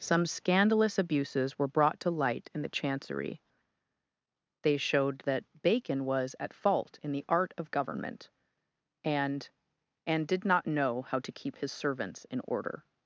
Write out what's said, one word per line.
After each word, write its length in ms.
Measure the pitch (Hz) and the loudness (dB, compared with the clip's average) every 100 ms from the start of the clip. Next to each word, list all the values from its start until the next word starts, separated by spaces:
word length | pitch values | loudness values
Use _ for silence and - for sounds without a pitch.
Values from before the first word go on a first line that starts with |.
Some 240 | - 170 | 2 2
scandalous 720 | 170 - - 185 208 220 214 - | 2 -2 2 4 6 4 4 2
abuses 640 | 175 147 139 135 135 - | 0 0 0 0 -2 0
were 80 | 139 | 0
brought 320 | 156 147 - | 4 2 2
to 100 | 180 | -2
light 400 | 165 131 117 - | 0 0 -2 -6
in 80 | - | -6
the 120 | 147 | -4
Chancery. 640 | - 139 135 - 69 71 - _ _ _ _ _ _ _ _ _ _ _ _ | -2 -2 -4 -4 -6 -4 -8 _ _ _ _ _ _ _ _ _ _ _ _
They 120 | 151 | 0
showed 440 | 143 - 143 139 135 | 0 2 2 2 -2
that 180 | - 131 - - | -2 -2 -4 -2
"Bacon 440 | 170 240 - 139 | 2 2 0 -2
was 300 | 131 135 131 - | 0 0 -2 -6
at 160 | 147 | -10
fault 460 | - 202 160 - - | 0 2 2 -2 -8
in 80 | 147 | -6
the 160 | 143 - | -6 0
art 280 | 170 180 - | 0 0 -4
of 140 | 160 | -4
government," 580 | 143 135 - - - - _ _ _ _ _ _ _ | -2 -2 -4 -8 -10 -20 _ _ _ _ _ _ _
and 460 | 156 143 139 139 - _ _ _ _ _ | -2 0 0 -4 -8 _ _ _ _ _
and 220 | - 160 156 | -2 -2 0
did 180 | 185 | 0
not 220 | 196 180 165 | 2 2 2
know 340 | 151 135 120 | 0 0 -2
how 180 | 131 131 | -2 -4
to 120 | - | -4
keep 240 | - 143 - | -8 -10 -6
his 160 | 139 | -8
servants 540 | - 147 127 98 117 - | -4 -4 -2 -6 -8 -8
in 140 | 127 | -8
order. 440 | - 113 - - _ _ | -4 -4 -4 -8 _ _